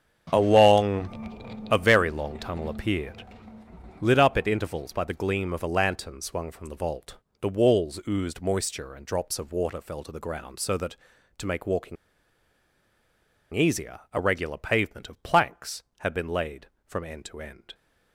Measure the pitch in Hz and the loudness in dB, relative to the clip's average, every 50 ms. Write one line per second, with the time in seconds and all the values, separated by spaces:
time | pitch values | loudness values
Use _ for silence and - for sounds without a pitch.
0 | _ _ _ _ _ - - 107 101 104 107 107 107 104 104 104 104 101 98 95 | _ _ _ _ _ 0 2 4 4 8 10 10 10 10 10 8 4 2 0 -2
1 | 92 92 - - - - - - - - - - - - 113 98 87 113 117 101 | -4 -6 -10 -10 -12 -12 -14 -14 -14 -14 -12 -12 -2 0 0 2 6 6 6 6
2 | 87 80 76 76 73 73 76 76 - - 87 82 80 78 76 73 - 110 98 82 | 6 2 0 -4 -6 -6 -6 -8 -8 -8 -6 -6 -6 -6 -8 -4 -2 -2 -2 -2
3 | 71 - - - - - - - - - - - - - - - - - - - | -4 -8 -12 -16 -18 -20 -20 -20 -20 -20 -20 -20 -20 -20 -20 -20 -20 -20 -12 -2
4 | 104 113 131 131 139 131 - 104 90 104 107 107 104 90 - 80 69 69 - 98 | 2 4 6 6 6 6 4 2 0 0 0 0 -2 -4 -6 -8 -8 -6 -4 -4
5 | 87 80 92 - 101 95 95 98 95 90 87 82 90 85 85 95 95 95 90 - | -4 -4 -4 -4 -2 -2 -2 -2 -2 -4 -4 -4 -4 -2 2 2 2 2 0 -4
6 | - 82 69 67 - - - 90 82 80 - - 85 78 73 - 90 82 73 65 | -10 -14 -14 -12 -14 -8 -6 -6 -6 -8 -12 -14 -14 -14 -8 -6 -4 -4 -4 -6
7 | _ - - _ _ _ _ _ - 101 95 104 120 123 117 101 85 - - - | _ -18 -20 _ _ _ _ _ -6 -4 2 4 6 6 6 4 2 -2 -8 -10
8 | - 107 101 98 92 85 82 - 90 95 98 95 - - - - 71 67 67 67 | -6 -4 -2 -2 -2 -4 -6 -4 -2 -2 0 0 -2 -4 -8 -10 -12 -12 -14 -16
9 | 71 - 95 90 87 _ - - 78 76 85 90 87 82 87 82 - - 90 - | -8 -4 -4 -4 -4 _ -8 -8 -8 -6 -2 -2 -2 -2 -4 -8 -10 -10 -12 -10
10 | - - 76 78 - 85 80 76 67 67 65 - - - 98 87 90 87 - _ | -10 -10 -12 -10 -8 -8 -8 -8 -10 -14 -10 -8 -4 -2 -2 -2 -2 -6 -8 _
11 | _ _ _ _ _ _ _ - - 98 87 85 - 98 95 87 - - 85 _ | _ _ _ _ _ _ _ -8 -6 -4 -4 -4 -2 -2 -2 -2 -2 -8 -18 _
12 | _ _ _ _ _ _ _ _ _ _ _ _ _ _ _ _ _ _ _ _ | _ _ _ _ _ _ _ _ _ _ _ _ _ _ _ _ _ _ _ _
13 | _ _ _ _ _ _ _ _ _ _ - 107 156 165 117 - - 60 62 - | _ _ _ _ _ _ _ _ _ _ 0 2 2 2 2 0 -6 -10 -14 -18
14 | - _ - - 90 98 95 82 87 78 71 69 - - 113 113 104 - - - | -18 _ -6 0 2 2 0 2 -2 -6 -6 -10 0 2 2 2 2 0 -6 -18
15 | - - - _ _ - - 170 123 - - _ - - - - _ _ _ _ | -16 -16 -18 _ _ 4 4 4 4 4 -6 _ -14 -14 -14 -14 _ _ _ _
16 | - 92 80 87 85 82 85 90 82 76 69 67 - _ _ _ _ _ - 92 | -4 -2 -2 -2 -4 -2 -2 -2 -2 -4 -8 -14 -20 _ _ _ _ _ -8 -8
17 | 85 80 78 76 71 - - 76 78 73 - - _ - - _ _ _ _ _ | -8 -8 -12 -14 -14 -16 -14 -14 -14 -14 -16 -20 _ -20 -20 _ _ _ _ _
18 | _ _ | _ _